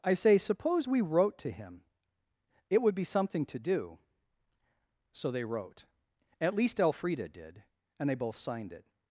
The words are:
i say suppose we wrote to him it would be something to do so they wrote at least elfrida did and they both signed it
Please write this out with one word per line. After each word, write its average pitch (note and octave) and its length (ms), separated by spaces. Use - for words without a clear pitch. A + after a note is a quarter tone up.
i F#3 120
say G#3 220
suppose D4+ 500
we B3+ 140
wrote F3 380
to C3 120
him F2+ 320
it G#3+ 120
would G#3+ 140
be F#3+ 80
something F#3 440
to B2+ 120
do A2+ 400
so - 160
they B2 140
wrote G#2+ 420
at F#3 160
least A3+ 240
elfrida D#3+ 500
did E2 340
and C#3+ 100
they C3+ 60
both A#2 200
signed A2+ 380
it - 140